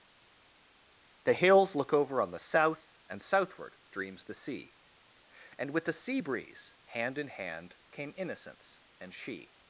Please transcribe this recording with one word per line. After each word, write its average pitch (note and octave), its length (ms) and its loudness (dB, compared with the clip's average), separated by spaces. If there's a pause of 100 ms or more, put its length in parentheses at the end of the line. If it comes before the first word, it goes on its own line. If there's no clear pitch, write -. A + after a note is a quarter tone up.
(1300)
The B2 80 6
hills F#3+ 400 8
look C#3+ 200 0
over C3+ 280 4
on F#2 100 0
the E2+ 80 -8
South, - 600 0 (100)
And G2+ 120 -10
southward - 560 -2 (140)
dreams F#2+ 340 -10
the G#2+ 80 -12
sea; - 480 -10 (760)
And C#3 120 -6
with D#3+ 160 -2
the E3 80 -4
sea C4 260 -4
breeze B2+ 580 -6 (100)
hand B2+ 340 -4
in D3 80 -6
hand F2 500 -10 (140)
Came D3 260 -12
innocence B2 600 -12 (200)
and F#2 140 -16
she. E2+ 400 -12 (160)